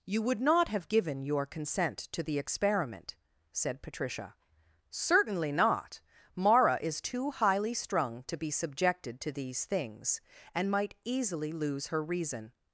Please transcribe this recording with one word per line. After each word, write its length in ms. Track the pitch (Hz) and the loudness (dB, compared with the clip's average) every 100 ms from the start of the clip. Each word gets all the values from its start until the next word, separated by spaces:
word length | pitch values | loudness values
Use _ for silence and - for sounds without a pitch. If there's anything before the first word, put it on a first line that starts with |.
"You 180 | - 208 | -2 0
would 180 | 220 220 | 2 2
not 280 | 269 339 339 | 4 4 4
have 200 | 208 - | 0 2
given 340 | 220 170 135 | 2 2 -4
your 220 | 135 147 | 0 0
consent 540 | 139 165 151 - 165 98 - | 0 -4 -4 0 0 -2 -8
to 100 | - | -6
the 160 | 160 143 | -2 -2
experiment," 800 | - - 202 208 139 95 - - _ _ _ | -2 0 2 2 -2 -6 -12 -16 _ _ _
said 300 | - 143 127 | -4 -4 -4
Patricia. 520 | - - 131 - 95 - _ _ _ _ _ | -10 -4 -4 -4 -10 -14 _ _ _ _ _
"Certainly 640 | - - 359 247 190 151 | -8 4 4 4 0 0
not. 480 | 143 214 120 - - _ - _ | 4 4 2 -4 -18 _ -20 _
Mara 440 | - 196 240 202 127 | 0 6 6 6 2
is 220 | 165 156 | -2 -4
too 300 | - 247 277 | -6 -4 -4
highly 420 | - 208 196 214 | 2 2 4 0
strung 480 | 240 - 185 127 117 | -4 0 0 0 -4
to 160 | - 160 | -8 -4
be 120 | 156 | -4
subjected 680 | - 160 135 180 180 123 123 | -2 -4 2 2 2 -8 -6
to 120 | 156 | -6
these 340 | 139 131 123 - | -4 -6 -6 -2
things, 560 | 190 120 107 - - _ - - | -2 -2 -6 -4 -6 _ -20 -8
and 160 | 175 196 | -2 0
might 240 | 202 208 - | 0 -2 -6
easily 480 | 233 254 220 165 151 | -4 -2 0 -2 -4
lose 360 | 165 151 139 - | -2 -2 -2 -2
her 140 | 160 | -4
reason. 520 | 156 175 156 123 113 _ _ | -2 -2 -2 -6 -10 _ _